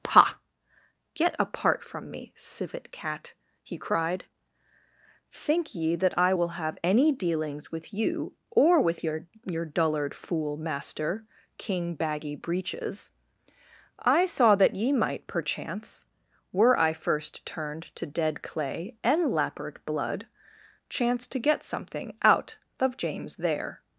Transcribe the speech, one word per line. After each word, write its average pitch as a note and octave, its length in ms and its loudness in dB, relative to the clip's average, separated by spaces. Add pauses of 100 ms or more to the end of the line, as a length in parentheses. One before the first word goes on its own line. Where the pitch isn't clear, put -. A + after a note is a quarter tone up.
'Pah! - 320 8 (760)
Get - 260 0
apart - 440 0
from D#3 260 -10
me, - 260 -12
civet - 560 -8
cat!' - 420 -8 (280)
he - 160 -10
cried. E3+ 480 -2 (1040)
'Think - 460 -2
ye E3 200 0
that F3+ 220 0
I F3+ 160 4
will E3+ 280 0
have D#3 220 -4
any B3 300 4
dealings D#3 580 -2
with D#3+ 220 -8
you G3 420 -4 (160)
or D#4 300 6
with E3+ 240 2
your D#3 220 -4 (180)
your E3+ 220 -2
dullard D3+ 480 0
fool D3+ 420 -2
master, D#3 720 -4 (320)
King F3 380 -2
Baggy D3+ 380 -2
breeches. - 760 -4 (880)
I D#4 260 2
saw A#3 320 6
that F#3 180 4
ye A#3 200 0
might, C#3+ 340 0
perchance, - 800 -4 (480)
were A3+ 240 6
I D#3+ 160 2
first - 500 -4
turned D#3 520 -8
to E3+ 100 -4
dead D#3 360 -2
clay D#3 640 -6
and D#4+ 220 2
lappered D3+ 580 -2
blood, D3+ 420 -4 (640)
chance A#3+ 400 0
to - 100 -6
get C#4+ 240 0
something - 640 -6
out - 320 4 (240)
of C4 160 0
James D3+ 400 -2
there. E3 460 -4 (180)